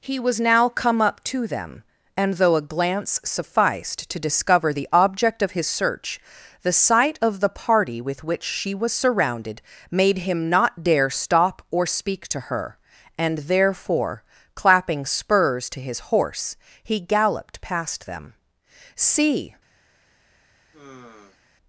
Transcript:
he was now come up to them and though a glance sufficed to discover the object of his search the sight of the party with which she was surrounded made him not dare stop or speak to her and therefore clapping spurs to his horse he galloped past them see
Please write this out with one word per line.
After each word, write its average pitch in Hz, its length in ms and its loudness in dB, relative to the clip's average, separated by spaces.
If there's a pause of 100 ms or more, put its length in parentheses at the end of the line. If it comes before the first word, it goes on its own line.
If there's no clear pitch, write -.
he 269 180 -6
was 240 200 0
now 233 280 4
come 240 320 0
up 220 260 0
to 254 200 -4
them 104 380 -8 (320)
and 196 200 0
though 175 200 6
a 156 60 2
glance 175 640 -2
sufficed - 840 -2
to - 100 -8
discover 160 540 2
the 139 200 -4
object 196 500 2
of 190 80 -2
his 170 160 -4
search - 540 -4 (420)
the 180 80 0
sight 247 500 2
of 208 200 0
the 196 80 2
party 180 520 0
with 135 220 -6
which 135 200 -4
she - 300 -6
was 220 200 -4
surrounded 123 680 0 (300)
made 190 280 2
him 170 300 -2
not 180 360 0
dare 143 240 4
stop 180 600 0
or 175 160 0
speak - 440 -6
to 143 100 -6
her 117 400 -6 (380)
and 160 220 -2
therefore 160 840 0 (320)
clapping 180 500 2
spurs 147 640 0
to - 120 -12
his 127 180 -8
horse - 560 -2 (260)
he 220 200 -4
galloped 208 600 -2
past - 460 -8
them 85 280 -12 (600)
see 277 600 -2 (2250)